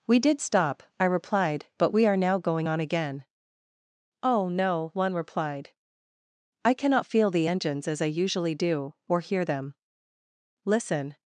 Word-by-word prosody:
"We 235 +2 +7
did 290 +3 +3
stop," 175 - +1 0.2
I 185 - +4
replied, 180 -4 0
"but 170 - +3
we 220 +1 +6
are 200 -2 +4
now 190 +1 +2
going 165 -2 -1
on 160 0 0
again.". 150 -4 -3 1.0
"Oh, 220 -8 +2
no," 175 -3 -1
one 190 -1 0
replied; 155 -4 -5 0.9
"I 235 +2 +6
cannot 270 -1 +2
feel 220 -3 +3
the 165 -3 +1
engines 165 -4 -2
as 155 -1 -2
I 160 - +1
usually 170 +1 0
do, 150 -3 -2
or 175 0 +2
hear 180 +2 -1
them. 140 -3 -4 0.9
Listen!" 165 -10 -1
175 Hz, 155 wpm, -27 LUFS, 155-195 Hz, 1.0 s, We